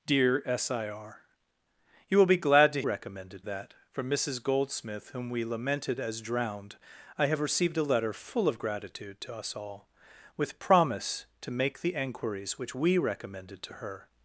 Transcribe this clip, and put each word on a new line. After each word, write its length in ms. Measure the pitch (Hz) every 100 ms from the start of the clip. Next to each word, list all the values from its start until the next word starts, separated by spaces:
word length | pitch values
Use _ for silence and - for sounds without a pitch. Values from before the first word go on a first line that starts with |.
| -
'DEAR 340 | 139 127 135 135
S 240 | 123 -
I 180 | 120 107
R, 320 | 104 107 - _ _ _ _ _ _ _ _ _
'You 80 | 196
will 80 |
be 120 | 185 180
glad 360 | 151 143 147
to 80 | 143
recommended 640 | 127 98 104 98 95 95
that 320 | 101 98 - - _
from 180 | - 127
Missus 300 | 139 - 127
Goldsmith, 720 | 135 135 139 - 117 107 -
whom 200 | 127 123
we 140 | 123
lamented 540 | 113 117 127 143 - 123
as 220 | 117 110
drowned, 560 | 110 120 117 104 101 - - - - -
I 80 | 147
have 140 | 147
received 360 | 147 - 175 156
a 60 |
letter 300 | 147 123 110
full 340 | 101 - 240 180
of 120 | 113
gratitude 600 | 110 104 98 - 101 101
to 120 | -
us 220 | 113 - -
all, 320 | 104 101 _ _ - - - -
with 240 | 147 -
promise 680 | - 185 156 101 - - - _
to 100 | -
make 300 | 123 135 -
the 140 | 170
enquiries 640 | 175 135 120 117 101 98 -
which 200 | 123
we 240 | 127 165 185
recommended 640 | 131 98 101 95 92 95
to 120 | -
her. 340 | - 110 98 - _